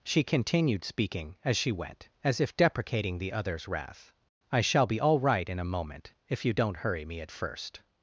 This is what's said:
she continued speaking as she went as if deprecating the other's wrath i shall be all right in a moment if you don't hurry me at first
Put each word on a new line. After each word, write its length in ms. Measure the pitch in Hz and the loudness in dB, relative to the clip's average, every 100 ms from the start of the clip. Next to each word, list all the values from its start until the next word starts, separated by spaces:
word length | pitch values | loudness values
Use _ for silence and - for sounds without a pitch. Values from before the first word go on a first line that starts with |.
she 200 | - 165 | 0 0
continued 600 | 139 143 - 170 160 98 | 2 0 2 2 4 2
speaking 540 | - - 101 87 78 - | -2 -2 -2 -2 -10 -6
as 140 | 139 117 | -2 0
she 140 | 139 | 0
went 380 | 92 76 - - _ | -2 -6 -12 -20 _
as 160 | 143 123 | -2 2
if 180 | 139 - | -2 4
deprecating 600 | 170 - - 110 98 90 | 2 2 -2 -2 -2 -2
the 140 | 92 | -4
other's 360 | 107 98 82 - | -4 -4 -4 -4
wrath 460 | 82 67 - - _ _ _ _ | -6 -6 -16 -20 _ _ _ _
i 100 | 127 | 2
shall 240 | - 151 | 4 4
be 140 | 117 110 | 4 4
all 200 | 151 151 | 4 4
right 280 | 135 107 90 | 4 2 0
in 120 | 90 | -4
a 40 | |
moment 500 | 87 90 80 - - _ _ | -2 -2 -4 -10 -18 _ _
if 160 | 123 | 0
you 100 | 123 | 0
don't 260 | 113 110 90 | 2 0 0
hurry 280 | 113 85 | -4 -4
me 140 | 78 82 | -6 -8
at 100 | 78 | -10
first 500 | - 87 - - - _ _ | -6 -6 -6 -14 -16 _ _